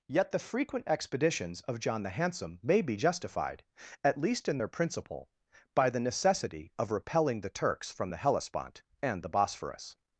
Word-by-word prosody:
Yet 190 - +3
the 185 - 0
frequent 255 0 -2
expeditions 155 - +1
of 125 +4 -5
John 115 -1 -1
the 100 - -4
Handsome 165 - -2
may 215 - +6
be 110 - -2
justified, 170 - 0 0.4
at 140 0 +5
least 205 +12 +1
in 150 - +1
their 135 - -1
principle, 170 -1 -3 0.5
by 130 - +6
the 125 - -2
necessity 125 - +1
of 110 -1 -1
repelling 125 +2 +2
the 100 -1 -7
Turks - - -1
from - - -5
the - - -7
Hellespont - - 0 0.2
and 90 - -1
the 95 - -8
Bosphorus. 100 +4 -1
135 Hz, 170 wpm, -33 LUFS, -, 0.5 s, may